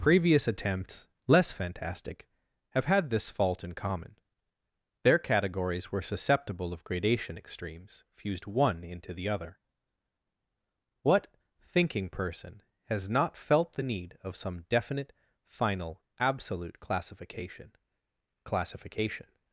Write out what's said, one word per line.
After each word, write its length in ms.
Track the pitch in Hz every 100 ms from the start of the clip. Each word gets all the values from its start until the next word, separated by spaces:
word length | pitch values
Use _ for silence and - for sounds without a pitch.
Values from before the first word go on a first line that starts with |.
Previous 460 | 151 180 170 151 -
attempts, 600 | 101 101 95 98 - - _ -
less 240 | 160 175
fantastic, 760 | - 90 - 85 90 - - - _ _ _ _
have 160 | 131
had 260 | 143 196 156
this 180 | 110 -
fault 340 | - 95 90
in 100 | 90
common: 440 | 87 98 92 82 - _ _ _ _ _ _ _ _
their 160 | 120 165
categories 720 | - 107 98 92 90 90 -
were 100 | 98
susceptible 720 | - 101 - 139 - 90 87
of 100 | 87
gradation 540 | - 90 104 117 - 85
extremes 640 | - - 85 82 92 - _
fused 380 | _ 104 92 -
one 360 | 110 117 85
into 300 | 85 87 -
the 160 | 85 95
other. 300 | 101 82 - _ _ _ _ _ _ _ _ _ _ _ _ _ _
What 320 | 131 190 - _ _ _
thinking 480 | _ 180 175 107 92
person 540 | - 90 - 87 - _ _
has 260 | _ 107 95
not 260 | 123 165
felt 380 | - - 151 170
the 100 | -
need 340 | 131 101 90 -
of 140 | 95 -
some 240 | 98 87 85
definite, 420 | 117 - 139 139 _ _ _
final, 580 | _ - 110 95 85 80 _ _
absolute 640 | 131 135 - 90 85 -
classification 960 | - 92 - 98 - 95 90 - - _ _ _ _ _ _ _
classification? 840 | - 98 87 - - - 107 - - _ _